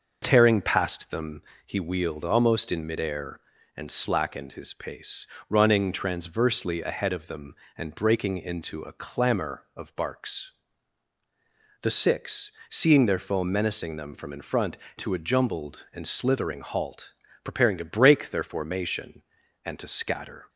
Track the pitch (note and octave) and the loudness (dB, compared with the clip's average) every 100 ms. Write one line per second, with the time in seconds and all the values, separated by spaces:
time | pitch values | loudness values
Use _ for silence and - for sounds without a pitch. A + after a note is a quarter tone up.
0 | _ _ - B2+ A#2 A2 - G#2 F2 - | _ _ 4 8 8 6 2 0 0 -4
1 | - D#2+ D#2+ D2+ - - _ G2+ E2 F#2 | -6 -6 -6 -10 -16 -20 _ -6 -2 -2
2 | E2+ D2+ E2+ A2 A#2 A2+ - E2 D#2+ D#2+ | -2 -2 0 4 4 2 0 -4 -4 -4
3 | D#2+ D2 C#2 - _ _ _ - D2+ - | -4 -4 -8 -14 _ _ _ -12 -4 -2
4 | - E2 D#2 D2 C#2 - C#2+ - - D2 | 0 0 0 -6 -12 -8 -8 -8 -10 -10
5 | - - - - - G#2+ G#2+ G#2 G2 F2+ | -6 -6 -6 -16 0 4 6 4 2 -2
6 | G2 F2 E2+ G#2+ B2 - F2+ E2+ D#2 - | -4 -4 -4 0 2 2 -2 -4 -4 -4
7 | G2 F2+ - D#2 C#2+ - - - D#2 - | -4 -4 -6 -10 -10 -16 -20 -10 -10 0
8 | G#2+ A#2 G2 F#2 D#2+ F2 - D#2+ D2+ - | 2 4 2 -4 -4 -6 -6 -8 -10 -12
9 | - - B2 G#2 D2+ C2 _ - - - | -8 2 2 2 -2 -8 _ -14 -12 -4
10 | D#2 C2+ - - - _ _ _ _ _ | -6 -4 -8 -8 -10 _ _ _ _ _
11 | _ _ _ _ _ _ _ _ A2+ - | _ _ _ _ _ _ _ _ 0 2
12 | F#3 - - - - - - - E3 D3 | 2 0 -4 -8 -8 -14 -6 0 6 6
13 | A2+ F#2 - G2 F2+ G2 G#2+ - E2 D#2 | 6 2 0 0 2 2 0 0 -6 -8
14 | D2 C#2 D2+ C#2+ - B2 G2+ - - - | -10 -10 -10 -10 -2 0 0 -4 -18 -10
15 | G#2+ F#2 E2 C3 B2+ E2+ D2 - - F2 | -4 -4 0 2 2 -2 -8 -14 -16 -6
16 | E2 - B2 C3+ F2 C#2+ C2+ G2 D2 - | -2 0 2 0 -2 -6 -4 -4 -4 -10
17 | - _ _ _ - - A#2+ F2+ E2+ G#2 | -20 _ _ _ -10 2 2 2 -4 6
18 | C3 D3+ - F2 D#2 E2 D#2 F#2 F2 - | 8 8 2 -6 -4 -6 -4 -4 -4 -6
19 | - - _ _ _ _ E2+ D2+ - - | -10 -20 _ _ _ _ -10 -8 -4 -4
20 | - D#2 D2 D2+ - | -2 -4 -6 -16 -20